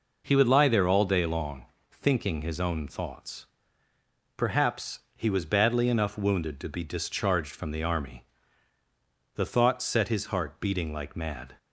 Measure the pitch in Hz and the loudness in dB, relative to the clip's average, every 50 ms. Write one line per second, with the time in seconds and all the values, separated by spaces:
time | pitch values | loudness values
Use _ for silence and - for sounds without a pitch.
0 | _ _ _ _ _ - 139 135 135 117 127 143 147 135 117 104 92 90 95 101 | _ _ _ _ _ 2 4 4 6 6 6 6 6 6 4 4 4 4 4 4
1 | 104 90 95 90 85 82 82 82 78 76 71 67 - _ _ _ _ _ _ _ | 4 4 2 2 2 0 -2 -2 -2 -4 -8 -10 -14 _ _ _ _ _ _ _
2 | - 143 139 117 - 101 82 78 73 85 80 73 90 90 85 80 76 71 - - | 0 2 2 2 0 -4 -4 -2 -4 -4 -2 -2 -2 -2 0 -2 -4 -6 -6 -6
3 | 87 73 65 - _ - - - - _ _ _ _ _ _ _ _ _ _ _ | -6 -6 -8 -12 _ -14 -14 -14 -16 _ _ _ _ _ _ _ _ _ _ _
4 | _ _ _ _ _ _ _ - 117 107 92 135 143 123 - - - - - - | _ _ _ _ _ _ _ -4 -4 0 2 2 2 2 0 -4 -12 -12 -12 -14
5 | _ _ _ _ - 110 95 95 82 76 101 101 104 117 117 120 120 123 120 110 | _ _ _ _ -2 0 0 0 0 2 2 4 4 4 4 2 2 2 2 2
6 | 107 101 - - 98 101 101 90 78 78 71 69 - 82 - 87 82 73 - 82 | 0 0 -2 -2 0 2 2 2 0 -4 -6 -6 -8 -6 -6 -6 -6 -6 -6 -6
7 | - - - - - 98 92 87 80 - - - 90 78 76 80 80 82 85 80 | -6 -6 -6 -2 0 2 2 2 0 -4 -10 -8 -6 -4 -4 -2 -2 0 -2 -2
8 | 71 65 - - _ _ _ _ _ _ _ _ _ _ _ _ _ _ _ _ | -4 -6 -12 -16 _ _ _ _ _ _ _ _ _ _ _ _ _ _ _ _
9 | _ _ _ _ _ _ _ - 95 - - 123 120 123 123 - - - - 117 | _ _ _ _ _ _ _ -4 -4 0 2 4 4 4 2 0 -6 -2 0 0
10 | 101 95 113 101 - - - 92 85 76 73 _ - 101 95 90 85 78 76 76 | 0 0 -2 -4 -2 -2 -2 -2 -2 -4 -6 _ -4 -2 0 0 -2 -4 -4 -6
11 | 73 71 - 82 80 80 71 64 65 67 - _ _ _ | -8 -6 -6 -6 -4 -4 -6 -8 -12 -16 -18 _ _ _